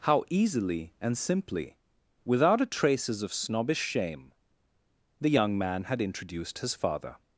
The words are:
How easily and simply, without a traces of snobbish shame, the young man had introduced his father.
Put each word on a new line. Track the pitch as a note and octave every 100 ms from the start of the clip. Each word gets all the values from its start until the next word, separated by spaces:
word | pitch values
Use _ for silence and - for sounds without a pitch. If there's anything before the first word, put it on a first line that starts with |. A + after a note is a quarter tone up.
How | - D3 -
easily | F3+ A3 C3+ F#2+ E2+ E2 _
and | A#2 A#2+
simply, | - F#3 - F2+ - _ _ _ _ _
without | - B2 D#3+ A3+
a | C4+
traces | - D3+ C3+ - G#2+
of | G2+
snobbish | - - A2 A#2+ D#3+
shame, | - B2+ F2+ D#2+ - _ _ _ _ _ _ _ _ _
the | D3+
young | C#3+ G#2+ G2+
man | F#2 F#2
had | G2 B2+
introduced | G2 - F2+ E2+ E2 -
his | B2
father. | - F2 D2+ C2 - _